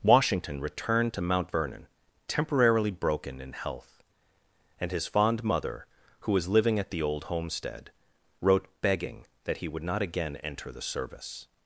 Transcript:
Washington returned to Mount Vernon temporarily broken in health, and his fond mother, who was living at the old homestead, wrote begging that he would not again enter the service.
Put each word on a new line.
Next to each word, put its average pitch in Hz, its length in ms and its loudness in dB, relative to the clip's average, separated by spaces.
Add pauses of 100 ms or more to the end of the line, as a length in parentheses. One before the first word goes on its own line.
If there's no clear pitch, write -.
Washington 101 580 4
returned 113 520 -2
to 98 80 -4
Mount 90 300 0
Vernon 67 380 -4 (420)
temporarily 117 640 4
broken 76 500 -2
in 65 120 -12
health, - 500 -10 (760)
and 90 120 -4
his 87 160 -4
fond 110 360 2
mother, 80 440 -2 (340)
who 110 100 -2
was 90 160 2
living 107 320 4
at 98 120 -4
the 82 120 -2
old 76 220 -2
homestead, 80 640 -6 (500)
wrote 95 260 4 (140)
begging 78 440 -2 (200)
that 80 120 -2
he 85 100 -6
would 73 160 -4
not 90 180 -2
again 82 360 -2
enter 69 340 -10
the 62 100 -12
service. - 680 -8 (200)